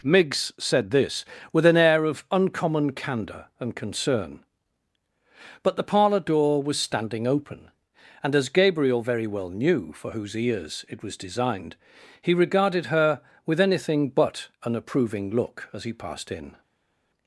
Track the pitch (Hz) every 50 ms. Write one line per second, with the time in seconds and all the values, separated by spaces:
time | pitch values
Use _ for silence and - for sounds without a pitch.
0 | - 135 170 196 175 143 131 - - - - - - - 160 131 110 95 123 139
1 | 113 76 - - - - - - - - - 165 156 170 165 165 165 160 156 156
2 | 156 156 - - - _ 202 190 190 180 - - - 165 156 151 147 143 131 -
3 | - 147 131 113 101 87 - - - _ _ _ 127 120 - - - 104 98 -
4 | - 151 131 110 90 73 71 - _ _ _ _ _ _ _ _ _ _ _ _
5 | _ _ _ _ _ _ _ - - - - - _ 190 180 - - - 196 208
6 | 208 208 202 196 151 - 160 151 147 147 147 147 139 147 139 - - - - 110
7 | 110 104 113 110 117 123 139 147 143 - - 80 85 - _ _ _ _ _ _
8 | - - - - - 143 139 143 131 131 - 180 190 196 175 156 143 131 123 120
9 | 113 123 120 117 113 107 101 104 92 90 87 101 127 165 180 127 85 76 76 -
10 | - - - 113 104 101 101 110 117 123 113 98 80 76 - - - _ 120 104
11 | - 101 - - - 92 90 113 123 127 110 95 82 85 - _ _ _ _ -
12 | - - - _ - 175 175 175 175 - - 196 196 196 175 180 147 120 156 160
13 | 156 156 147 135 _ _ _ _ _ - 160 160 190 196 185 156 - - 156 147
14 | 147 127 - 156 147 - - - - - _ _ - 120 117 113 - - - 143
15 | 123 107 107 101 98 98 107 120 107 - _ - - - - 107 107 117 110 -
16 | - 85 76 - - - 95 82 73 69 - _ _ _ _ _ _ _ _ _
17 | _ _ _ _ _